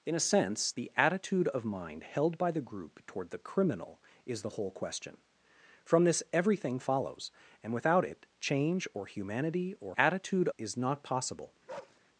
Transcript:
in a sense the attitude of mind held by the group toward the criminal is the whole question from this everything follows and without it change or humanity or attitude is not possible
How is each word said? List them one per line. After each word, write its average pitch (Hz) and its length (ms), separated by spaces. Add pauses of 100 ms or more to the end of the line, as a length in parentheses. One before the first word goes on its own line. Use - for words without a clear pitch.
in 156 120
a 165 40
sense 147 520
the - 280
attitude 180 520
of 117 160
mind 85 400
held 160 340
by 175 140
the 160 80
group 101 440
toward 92 260
the - 140
criminal 127 560 (240)
is 113 180
the 110 80
whole 98 200
question - 460 (680)
from 170 200
this 170 180 (100)
everything 165 460
follows - 540 (320)
and 110 80
without 160 320
it - 200 (140)
change 151 560
or 98 120
humanity 156 760
or 95 160
attitude 180 600
is 107 180
not 131 260
possible 127 520 (640)